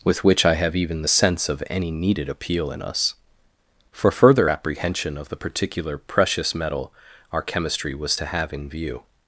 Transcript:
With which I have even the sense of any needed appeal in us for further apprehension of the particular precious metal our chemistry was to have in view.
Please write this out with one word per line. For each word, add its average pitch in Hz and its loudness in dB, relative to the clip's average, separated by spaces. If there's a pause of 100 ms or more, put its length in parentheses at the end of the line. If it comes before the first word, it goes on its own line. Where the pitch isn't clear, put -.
With - 2
which 95 6
I 82 6
have 85 -2
even 82 0
the 78 -2
sense 90 2
of 73 -4
any 90 -2
needed 82 0
appeal 78 -4
in 78 -10
us - -4 (760)
for - 4
further 123 8
apprehension 76 -2
of 73 -12
the 95 -8
particular 80 -4
precious - 0
metal 73 -4 (400)
our 80 -2
chemistry 78 -4
was 73 -4
to 80 -6
have 78 -6
in 71 -8
view. 71 -8 (260)